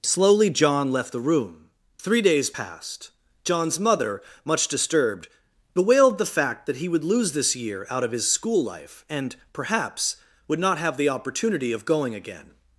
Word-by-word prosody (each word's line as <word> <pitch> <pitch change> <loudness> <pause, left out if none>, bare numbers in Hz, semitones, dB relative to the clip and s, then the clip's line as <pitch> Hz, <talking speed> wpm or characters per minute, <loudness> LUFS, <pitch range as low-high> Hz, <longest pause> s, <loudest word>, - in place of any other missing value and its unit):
Slowly 200 +3 +5
John 145 -5 +2
left 125 -1 -3
the 120 - -6
room. 115 - -2 0.3
Three 230 +4 +1
days 155 - +3
passed. - - -10 0.3
John's 165 -1 0
mother, 225 - +1 0.2
much - - +2
disturbed, 465 0 0 0.4
bewailed 250 +8 +5
the 215 - +1
fact 140 -3 -2
that 145 - -3
he 175 +6 -5
would 165 -2 -1
lose 210 +1 +1
this 140 -2 +2
year 110 -6 -8
out 130 0 -3
of - - -2
his 120 -4 0
school 225 -1 +2
life - - -12
and, 140 -4 -6 0.2
perhaps, - - -2 0.3
would 155 +1 -1
not 185 -1 +1
have 160 -1 -2
the 145 0 +2
opportunity 135 - -2
of 115 -1 -6
going 145 -7 0
again. 100 -4 -14
155 Hz, 170 wpm, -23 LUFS, 130-195 Hz, 0.4 s, Slowly